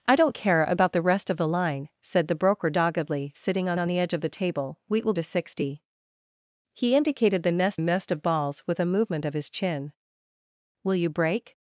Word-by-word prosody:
"I 255 - +8
don't 315 -1 +5
care 180 -6 +3
about 180 +2 +3
the 175 - +2
rest 180 +3 +2
of 185 - 0
the 170 -2 0
line," 155 -4 -1
said 175 -4 0
the 175 - 0
broker 190 0 +2
doggedly, 155 -4 0
sitting 190 -1 -2
on 175 0 0
on 175 0 0
the 180 0 0
edge 180 -1 0
of 170 - -2
the 160 - -2
table, 160 -5 -4
"wheat 220 +1 0
will 220 - +3
to 165 -4 -2
sixty." 155 -4 -4 0.9
He 250 +1 +2
indicated 240 - +3
the 175 - +3
nest 180 0 +1
nest 175 +3 0
of 165 -4 -2
balls 150 -4 -1
with 175 0 -2
a 175 - +2
movement 180 -4 0
of 150 0 -3
his 150 -2 -4
chin. 150 -7 -3 0.9
"Will 190 0 +1
you 170 -2 +1
break?" 165 +8 -1
175 Hz, 210 wpm, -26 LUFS, 160-190 Hz, 0.9 s, I